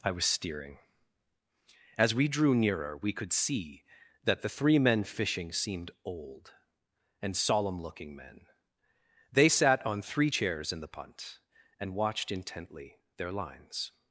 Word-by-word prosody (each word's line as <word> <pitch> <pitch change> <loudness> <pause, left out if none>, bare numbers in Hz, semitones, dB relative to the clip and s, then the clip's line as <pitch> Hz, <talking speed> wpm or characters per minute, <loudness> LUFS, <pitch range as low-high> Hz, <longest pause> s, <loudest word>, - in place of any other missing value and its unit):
I 100 - 0
was 90 -2 -1
steering. 75 -5 -1 1.2
As 110 +1 +4
we 140 +4 +3
drew 145 -3 +3
nearer, 95 -10 0
we 105 +7 -2
could 100 -5 -5
see 80 - -1 0.4
that - - +1
the - - -3
three 150 +1 +4
men 115 -5 +4
fishing 95 -4 -4
seemed 85 -1 -3
old 65 - -12 0.7
and 100 -2 -5
solemn 95 -2 +1
looking 75 -3 -12
men. 65 -1 -19 0.9
They 140 +5 +8
sat 130 -3 +5
on 105 -2 -3
three 150 +7 0
chairs 80 - -1
in 80 -3 -9
the 75 - -11
punt, - - -14 0.4
and 95 -2 -7
watched 110 +1 -2
intently 85 -6 -11 0.2
their 90 - -6
lines. 80 -11 -7
95 Hz, 145 wpm, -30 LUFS, 85-115 Hz, 1.2 s, They